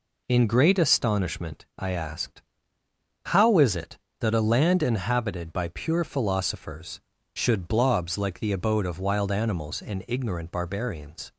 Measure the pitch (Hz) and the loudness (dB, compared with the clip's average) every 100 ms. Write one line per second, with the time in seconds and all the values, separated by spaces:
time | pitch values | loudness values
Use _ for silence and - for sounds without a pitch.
0 | _ _ - 123 113 117 160 190 156 - | _ _ 0 2 4 4 4 4 2 2
1 | 117 104 87 - 82 78 - - 95 90 | 2 0 -2 -4 -8 -10 -18 -8 -4 -4
2 | 78 80 - - _ _ _ _ _ _ | -4 -8 -10 -12 _ _ _ _ _ _
3 | _ _ - 180 226 196 131 85 - - | _ _ 0 4 6 6 4 2 -6 -18
4 | _ _ 113 110 107 120 160 180 139 107 | _ _ 0 2 4 4 4 2 2 0
5 | 90 123 110 90 82 92 87 - - 165 | 0 0 0 -4 -6 -4 -4 -4 -2 -2
6 | 165 139 104 95 - - - 80 85 - | -2 -2 0 0 -2 -6 -10 -12 -12 -16
7 | _ _ _ - - 107 87 110 131 104 | _ _ _ -4 0 0 2 2 2 2
8 | 85 - 98 - 107 95 110 107 90 85 | -2 -2 -2 -2 -2 0 0 0 0 -2
9 | 95 104 101 101 113 90 76 - - 95 | -2 0 0 0 0 -2 -4 -8 -6 -8
10 | - 127 120 87 82 87 87 101 120 82 | -4 -4 -2 -4 -4 -4 -4 -4 -4 -6
11 | 73 - - | -10 -14 -16